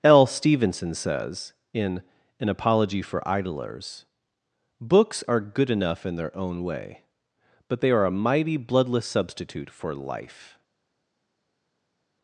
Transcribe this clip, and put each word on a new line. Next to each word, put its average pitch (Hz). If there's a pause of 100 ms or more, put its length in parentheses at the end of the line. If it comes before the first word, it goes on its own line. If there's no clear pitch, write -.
L. 147
Stevenson 110
says, 71 (200)
in 95 (380)
An 110
Apology 101
for -
Idlers,' 78 (760)
Books 190
are 120
good 107
enough 95
in 87
their 82
own 90
way, 64 (640)
but 123
they 131
are 107
a 90
mighty 139
bloodless 123
substitute 87
for -
life.' 67 (1700)